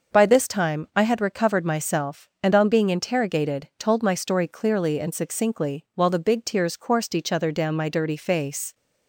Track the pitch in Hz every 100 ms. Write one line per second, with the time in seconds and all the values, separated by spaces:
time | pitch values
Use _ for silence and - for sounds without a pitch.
0 | _ 208 208 254 - 208 165 151 - 196
1 | 220 233 202 - 226 196 165 156 - 160
2 | 143 147 - _ 196 202 208 226 202 180
3 | - 254 208 160 151 139 147 _ 214 226
4 | 214 180 - 185 170 - 220 208 165 147
5 | 160 - 160 - 226 - 147 143 _ -
6 | 180 180 165 233 - 202 170 - - 233
7 | - 170 - 170 160 151 156 156 156 165
8 | 156 151 - 175 139 - - _ _ _